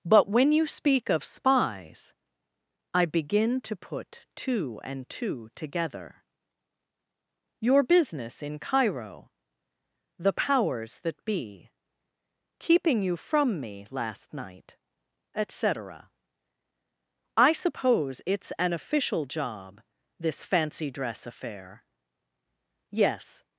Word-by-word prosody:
But 210 Hz, +5 st, +7 dB
when 245 Hz, +8 st, +5 dB
you 315 Hz, +1 st, +5 dB
speak 275 Hz, -4 st, +2 dB
of 160 Hz, -, +2 dB
spies, 110 Hz, -, 0 dB, 0.8 s
I 180 Hz, 0 st, +4 dB
begin 210 Hz, -, +1 dB
to 215 Hz, -, -6 dB
put 180 Hz, -, -11 dB
two 180 Hz, -, -3 dB
and 135 Hz, -1 st, -8 dB
two 125 Hz, -, -5 dB
together 160 Hz, 0 st, -6 dB, 1.4 s
your 270 Hz, +4 st, +6 dB
business 200 Hz, -, +2 dB
in 150 Hz, +1 st, -6 dB
Cairo 175 Hz, -, -1 dB, 0.9 s
the 195 Hz, +3 st, +3 dB
powers 125 Hz, -, 0 dB
that 165 Hz, -2 st, -5 dB
be, 115 Hz, -, -5 dB, 0.9 s
keeping 330 Hz, -, +4 dB
you 180 Hz, -2 st, 0 dB
from 265 Hz, -, +1 dB
me 100 Hz, -5 st, -9 dB
last 120 Hz, -1 st, -6 dB
night, 95 Hz, -10 st, -12 dB, 0.6 s
et -, -, -2 dB
cetera. -, -, -2 dB, 1.3 s
I 255 Hz, +6 st, +9 dB
suppose 240 Hz, -, +1 dB
it's 195 Hz, +1 st, -2 dB
an 180 Hz, -1 st, +2 dB
official 170 Hz, -, 0 dB
job, 110 Hz, -8 st, -6 dB, 0.4 s
this 160 Hz, -3 st, -3 dB
fancy 155 Hz, -4 st, 0 dB
dress 125 Hz, -5 st, -5 dB
affair?" 100 Hz, -5 st, -11 dB, 1.1 s
"Yes. -, -, 0 dB
165 Hz, 105 wpm, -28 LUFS, -, 1.4 s, I